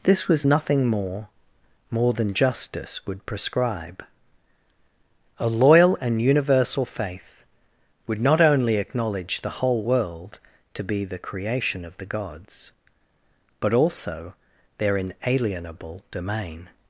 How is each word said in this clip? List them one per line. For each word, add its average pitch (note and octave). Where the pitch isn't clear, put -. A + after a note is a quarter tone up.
This F#3+
was D3
nothing C#3+
more G#2
more A#2+
than G#2+
justice -
would G2+
prescribe. G2
A A2+
loyal D#3
and A#2
universal C3+
faith -
would G#2+
not D3
only C3
acknowledge G2+
the -
whole B2
world G#2
to -
be G2+
the F#2
creation G2+
of E2
the F#2
gods, F#2+
but G#2+
also E2+
their G2+
inalienable F#2
domain. F2+